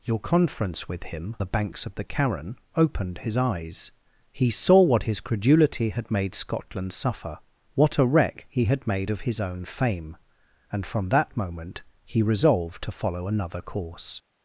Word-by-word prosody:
Your 115 Hz, -2 st, -2 dB
conference 130 Hz, -, 0 dB
with 90 Hz, 0 st, -7 dB
him 85 Hz, +8 st, -8 dB
the 100 Hz, -, -3 dB
banks 105 Hz, 0 st, -1 dB
of -, -, -9 dB
the -, -, -6 dB
Carron 115 Hz, -, -2 dB, 0.2 s
opened 100 Hz, -, +1 dB
his 115 Hz, 0 st, -4 dB
eyes; 90 Hz, -10 st, -1 dB, 0.4 s
he 125 Hz, -2 st, +1 dB
saw 185 Hz, -, +8 dB
what 125 Hz, -10 st, +3 dB
his 110 Hz, -3 st, 0 dB
credulity 120 Hz, +1 st, +3 dB
had 115 Hz, -1 st, -7 dB
made 95 Hz, -3 st, -1 dB
Scotland 95 Hz, -1 st, -2 dB
suffer; -, -, -2 dB, 0.4 s
what 150 Hz, +1 st, +4 dB
a 135 Hz, -, +6 dB
wreck 155 Hz, +4 st, +2 dB
he 125 Hz, -4 st, 0 dB
had 135 Hz, -1 st, 0 dB
made 95 Hz, -1 st, -2 dB
of 100 Hz, -3 st, -3 dB
his 115 Hz, -3 st, 0 dB
own 90 Hz, -3 st, -5 dB
fame; 85 Hz, -7 st, -3 dB, 0.5 s
and 100 Hz, -2 st, -4 dB
from 95 Hz, -2 st, -3 dB
that -, -, +2 dB
moment 85 Hz, -4 st, -7 dB, 0.2 s
he 115 Hz, -, 0 dB
resolved 95 Hz, -5 st, +3 dB
to -, -, -5 dB
follow 90 Hz, -3 st, -5 dB
another 95 Hz, -4 st, -3 dB
course. 85 Hz, -4 st, -5 dB
105 Hz, 170 wpm, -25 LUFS, 90-120 Hz, 0.5 s, saw